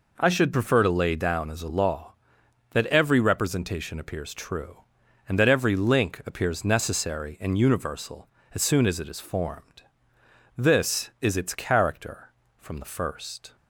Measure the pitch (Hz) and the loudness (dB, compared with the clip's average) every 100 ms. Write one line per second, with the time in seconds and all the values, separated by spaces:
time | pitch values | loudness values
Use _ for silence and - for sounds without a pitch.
0 | _ - 175 180 156 131 - 123 101 87 | _ 0 0 4 2 2 2 4 4 4
1 | 87 82 87 82 78 78 82 85 98 78 | 2 0 0 -2 -4 -8 -4 0 0 0
2 | - _ _ _ _ _ _ - 117 156 | -10 _ _ _ _ _ _ -2 2 2
3 | 151 135 107 95 98 90 87 85 - 80 | 4 4 4 2 0 -4 -6 -8 -8 -10
4 | - 80 73 - - 87 62 - _ _ | -10 -10 -10 -14 -8 -8 -10 -18 _ _
5 | _ _ - 98 110 135 123 95 107 135 | _ _ -2 4 6 6 4 2 4 2
6 | 95 - - - 90 80 101 113 - - | 2 -6 -16 -4 -4 -2 0 0 0 -4
7 | 85 78 76 76 95 95 127 117 78 73 | -4 -6 -8 -6 -2 2 4 2 -2 -10
8 | - - - _ _ - - 147 113 87 | -12 -16 -18 _ _ -4 2 4 2 0
9 | 73 - - 95 82 71 _ - _ _ | -8 -12 -8 -4 -4 -8 _ -20 _ _
10 | _ _ _ _ _ - 135 131 - - | _ _ _ _ _ 0 4 4 2 -4
11 | - _ 117 92 90 - - 123 87 - | -8 _ -2 -2 -4 -10 0 2 2 -2
12 | - - - _ _ _ - 78 67 - | -16 -16 -20 _ _ _ -12 -10 -10 -6
13 | 82 - - - - _ | -6 -6 -16 -16 -18 _